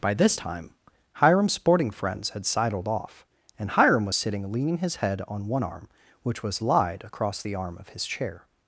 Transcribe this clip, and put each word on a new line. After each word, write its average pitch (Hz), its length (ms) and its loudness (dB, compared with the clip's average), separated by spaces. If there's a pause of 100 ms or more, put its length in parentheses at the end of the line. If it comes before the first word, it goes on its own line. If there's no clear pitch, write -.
By 101 140 0
this 185 200 4
time 85 400 -8 (440)
Hiram's 185 360 6
sporting 165 380 4
friends 101 400 -4
had 98 140 -10
sidled 107 420 -2
off, - 400 -6 (320)
and 104 120 -4
Hiram 180 340 4
was 98 100 -2
sitting 101 400 -4
leaning 151 260 -2
his 175 180 -4
head 98 300 -2
on 101 200 -6
one 127 160 0
arm, 87 260 -8 (340)
which 120 200 -4
was 101 180 -4
lied 113 420 2
across 104 400 -4
the 104 140 -6
arm 90 240 -6
of - 120 -18
his - 140 -10
chair. 87 440 -8 (200)